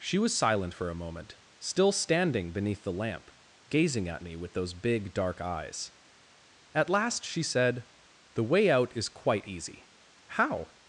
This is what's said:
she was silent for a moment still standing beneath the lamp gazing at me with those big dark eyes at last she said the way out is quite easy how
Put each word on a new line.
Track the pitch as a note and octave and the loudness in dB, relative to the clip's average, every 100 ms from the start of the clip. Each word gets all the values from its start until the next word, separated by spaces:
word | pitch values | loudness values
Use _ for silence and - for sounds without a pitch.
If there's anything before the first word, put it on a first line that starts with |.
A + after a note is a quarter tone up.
she | - F#3 | 0 2
was | A#3 | 2
silent | - A#2 G#2+ F2+ | 2 4 2 0
for | - F2+ | -4 -6
a | E2+ | -6
moment | E2+ E2 - - - - | -8 -10 -14 -20 -20 -12
still | - - G3 | -4 2 2
standing | F#3+ - E3 F3+ A#2 E2+ | 2 0 2 2 0 -2
beneath | F#2 G#2 G2 | -2 -2 -2
the | G2 | -4
lamp | F2+ A2 E2+ - - - - - | -4 -4 -6 -14 -20 -20 -20 -2
gazing | D3 E3 B2 F2+ | 2 2 0 -4
at | E2 | -6
me | F2 E2 | -10 -10
with | F2 | -6
those | F#2+ F2+ F2 | -4 -4 -2
big | A#2+ A#2 G2 | 0 0 -2
dark | G2+ F#2 F2 | -2 -2 -2
eyes | F2 E2 D2 - - - - - - - - - - | -6 -6 -8 -10 -12 -16 -20 -20 -20 -20 -20 -20 -4
at | D3+ D#3 | 0 2
last | G3 A#3 - | 2 2 -2
she | - E3+ | -4 -4
said | D#3 B2+ B2 B2 - - - - - - | 0 4 4 2 -10 -20 -20 -20 -8 -4
the | |
way | A2+ F3+ G3+ | 2 4 6
out | C3 A#2+ A#2 | 4 2 -2
is | - | -6
quite | - - G#2+ G#2+ | -2 0 0 -2
easy | F2+ - - - - - - - | -10 -10 -14 -20 -20 -20 -20 -8
how | - C4 A2 D#2+ - | 0 0 0 -6 -14